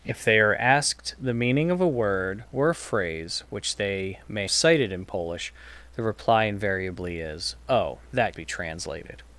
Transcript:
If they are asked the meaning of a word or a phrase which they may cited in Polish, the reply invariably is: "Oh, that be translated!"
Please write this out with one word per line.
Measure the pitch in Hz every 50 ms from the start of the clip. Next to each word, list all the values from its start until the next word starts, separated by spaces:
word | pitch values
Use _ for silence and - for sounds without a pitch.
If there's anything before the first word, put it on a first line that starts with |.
| -
If | - 107 - -
they | 117 110 107
are | 107 107 101
asked | - 117 123 135 147 - - - - - - - -
the | 131 127 117
meaning | 117 120 123 127 143 156 170
of | 180 180
a | 185
word | 170 135 120 110 101 98 95 92 95 98 107 117 -
or | - 123 143 160
a | 165
phrase | - - - - 107 92 85 80 80 80 85 - - - -
which | - - - - -
they | - 104 98 98 95 95 95 101 - -
may | - 104 104 98 95
cited | - - - 160 170 151 127 98
in | 92 92 92
Polish, | - - 95 85 82 85 85 - - - - - - - - - - -
the | - 113
reply | 110 101 - - - 113 110 110
invariably | 107 101 98 104 98 95 95 92 92 90 87 90 87 87 82
is: | 80 78 76 78 - - - - - -
"Oh, | 131 113 90 71 60 - - - -
that | 127 113 98 -
be | - 82
translated!" | - - - 90 82 80 87 - - 71 85 85 - - - - - -